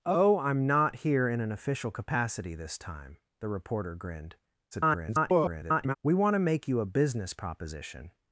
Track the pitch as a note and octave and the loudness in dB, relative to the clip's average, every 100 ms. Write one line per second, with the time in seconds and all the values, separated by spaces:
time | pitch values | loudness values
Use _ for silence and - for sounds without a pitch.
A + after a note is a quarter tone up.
0 | F3 E3 G3+ G3+ C#3 C#3 C3+ C#3+ D3+ - | 2 4 6 6 2 2 4 4 4 0
1 | D#3 C#3 B2 A#2 A2 G#2 - C#3 A#2 - | 2 4 4 2 -2 -2 -2 -2 -4 -6
2 | - B2 A#2 - F2+ D#2+ D2+ - - D2+ | -2 -2 -2 -4 -6 -8 -8 -10 -10 -12
3 | C#2 E2 _ _ G#2+ G2+ - G#2+ F2 E2+ | -14 -20 _ _ -6 -6 -4 -4 -4 -8
4 | F2+ D#2+ D#2+ - _ _ _ - D#3 D3+ | -8 -10 -12 -16 _ _ _ 0 2 2
5 | D#2+ A2+ D#3 F3+ D3 D#2+ D#2+ D#3 C3+ C3+ | 0 -2 4 4 4 -2 -2 0 0 -2
6 | D3 F3+ G#3 G3+ F3 D#3+ - B2 G2+ B2+ | 0 2 2 2 2 0 0 0 0 2
7 | D3 A#2 F#2 - F2+ D#2 D#2+ D2+ - C2 | 2 0 -6 -6 -8 -8 -10 -10 -12 -14
8 | D#2 _ _ | -16 _ _